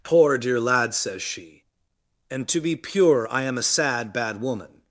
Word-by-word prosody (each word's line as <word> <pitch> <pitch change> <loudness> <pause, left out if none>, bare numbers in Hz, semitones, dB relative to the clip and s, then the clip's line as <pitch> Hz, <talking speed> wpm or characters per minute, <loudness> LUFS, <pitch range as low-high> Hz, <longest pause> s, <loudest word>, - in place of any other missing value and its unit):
"'Poor, 160 -5 +5
dear 125 0 -1
lad,' 120 -1 +2
says - - -3
she, 80 -2 -9 0.7
'and 130 -1 -7
to 170 - +1
be 165 0 -2
pure 170 - +2
I 130 +1 -1
am 130 -1 -4
a 120 - -4
sad, 125 -9 +1
bad 110 -3 -4
woman. 125 -7 -6
125 Hz, 185 wpm, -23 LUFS, 115-145 Hz, 0.7 s, Poor